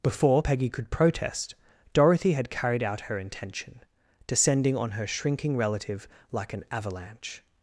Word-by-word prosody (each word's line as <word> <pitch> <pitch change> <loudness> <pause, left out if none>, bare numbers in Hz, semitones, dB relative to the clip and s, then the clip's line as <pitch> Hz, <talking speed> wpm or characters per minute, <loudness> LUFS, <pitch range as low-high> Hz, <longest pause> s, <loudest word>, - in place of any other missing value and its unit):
Before 145 -1 +4
Peggy 135 -4 +1
could 115 -2 -9
protest, 165 0 +1 0.4
Dorothy 170 +5 +6
had 130 -5 -2
carried 120 -1 -1
out 105 -2 -3
her 105 -3 -5
intention, 95 0 -10 0.4
descending 135 -3 +4
on 115 -2 -3
her 105 0 -5
shrinking 145 +4 -2
relative 105 -3 -3 0.2
like - - -6
an - - -8
avalanche. 105 0 -9
120 Hz, 140 wpm, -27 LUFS, 105-145 Hz, 0.4 s, Dorothy